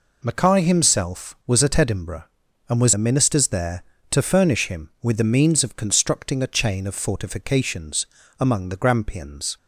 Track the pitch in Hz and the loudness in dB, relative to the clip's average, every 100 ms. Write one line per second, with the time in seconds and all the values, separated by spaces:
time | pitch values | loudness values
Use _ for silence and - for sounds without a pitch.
0 | _ _ 120 - 180 196 165 175 - - | _ _ -8 0 2 4 4 4 4 2
1 | 87 90 - - - 120 135 - 131 98 | -2 -8 -14 -14 0 2 4 4 2 0
2 | 85 80 - _ _ _ _ 120 123 101 | -6 -12 -14 _ _ _ _ 2 4 4
3 | 117 139 - 151 - 95 85 90 - _ | 2 2 2 2 0 -2 -4 -8 -14 _
4 | _ 143 - 185 185 117 - 87 76 _ | _ -2 2 2 4 0 -4 -8 -12 _
5 | 120 110 110 127 156 160 107 - 107 - | -2 0 2 4 4 2 -2 -4 -2 0
6 | - 156 - 135 131 - 117 95 98 - | 0 -4 -4 -4 -2 -2 -2 -2 -6 -6
7 | - 95 - - - 135 127 90 78 - | -6 -4 -6 -8 -2 0 0 -8 -8 -8
8 | - _ _ _ 131 107 92 92 127 117 | -8 _ _ _ 0 0 -4 -2 0 0
9 | 104 - 71 71 - - | -2 -8 -12 -10 -10 -10